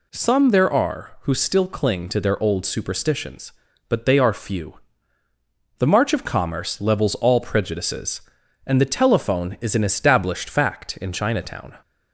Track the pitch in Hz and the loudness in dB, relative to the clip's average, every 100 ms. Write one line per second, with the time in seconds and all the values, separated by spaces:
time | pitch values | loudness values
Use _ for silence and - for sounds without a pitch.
0 | _ - - 262 277 196 185 135 87 - | _ -4 2 4 6 6 4 2 0 -4
1 | - - - 131 - 190 185 - 135 92 | -12 -8 -2 -2 2 0 0 0 0 0
2 | 90 107 98 104 107 95 - - - - | -2 -2 0 0 0 0 -2 -6 -4 -4
3 | - 147 - - - _ _ _ _ 113 | -2 -4 -8 -14 -20 _ _ _ _ -2
4 | - 139 123 98 - 95 76 - _ _ | 2 4 4 0 -6 -6 -6 -16 _ _
5 | _ _ _ _ _ _ _ _ 131 208 | _ _ _ _ _ _ _ _ 4 4
6 | 277 285 - 110 85 82 92 - 104 104 | 4 0 0 -2 -2 -4 -8 -4 0 2
7 | 107 - 120 123 120 110 95 90 - - | 2 2 2 2 2 -2 -2 -6 -6 -6
8 | - - - _ _ _ - 135 131 - | -8 -10 -16 _ _ _ -2 2 2 2
9 | 262 196 - 90 87 92 113 113 101 - | 4 4 2 -2 -4 -6 -2 0 0 0
10 | 147 127 92 - - - 131 - - - | 2 2 0 -4 -4 -2 -2 -4 -14 -8
11 | 95 90 107 110 - - - - _ _ | -8 -4 -2 -2 -6 -12 -16 -20 _ _
12 | _ | _